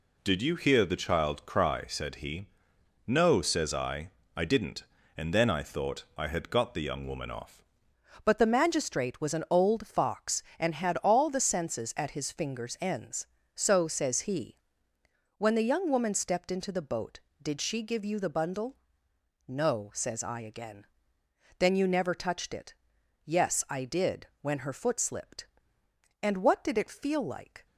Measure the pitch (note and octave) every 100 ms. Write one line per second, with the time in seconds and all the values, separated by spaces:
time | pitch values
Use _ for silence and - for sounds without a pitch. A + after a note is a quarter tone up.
0 | _ _ - F#2 C3+ E3+ C#3+ C3 F2+ F2+
1 | - F2 D2+ D2 - G2+ E2+ B1 - -
2 | D2+ - C#2+ E2 G2+ _ _ _ _ _
3 | - C#3 F3 A2+ E2 F2 D#2 D2 C2 C#2
4 | E2+ _ _ - E2 C3+ D#2+ - - _
5 | _ - D#2+ G2+ A#2+ D#2 C#2 - C#2 C2+
6 | - - D2+ D#2+ E2 A#2+ A#2+ F2+ C#2+ C2
7 | C2+ C2 B1 A1+ - - _ _ _ _
8 | _ - - G#3+ A3+ A#3+ E4+ D#4+ - D3+
9 | B2+ - D3+ D#3+ - F3+ F#3+ A3 G#3+ -
10 | C3 G2+ - - - - E3 D3+ F3+ F3
11 | F#3+ A#3 D4+ C4+ - F#3 E3 - A2+ -
12 | D3 D3+ C3+ - D3 B2+ A#2+ - F#3+ C3+
13 | G2 - - _ _ - - F#3+ D#3+ -
14 | C#3 A#2+ - F3+ G#2+ - _ _ _ _
15 | _ _ _ _ G#3+ A3+ A3+ D#4 F#4 C4
16 | A3+ G3 - F3 - F#3 F#3+ F3+ D3 A#2
17 | G2+ - _ _ D3 C#3+ - A3+ A3 A#3
18 | G#3 G#3+ F#3 D#3 D#3+ F#3 A#3 - _ _
19 | _ _ _ _ - C3 D#3+ A2+ G2+ -
20 | B2 A2+ F#2+ A#2 A2 A2 A2+ G2+ - _
21 | _ _ _ _ _ _ F3+ F#3+ F#3+ F3+
22 | F3+ E3+ F#3 F3 - G2+ - - _ _
23 | _ _ - E3+ D#3+ - - C#3 B2+ E3+
24 | F3 G2+ - _ C#3+ C#3+ C#3 B2+ B3 A#3
25 | - A2+ - - - _ _ _ _ _
26 | _ _ G#3 F#3+ A3 F#4+ E4 G#3+ - -
27 | C#4+ D4+ F3+ G2+ - - _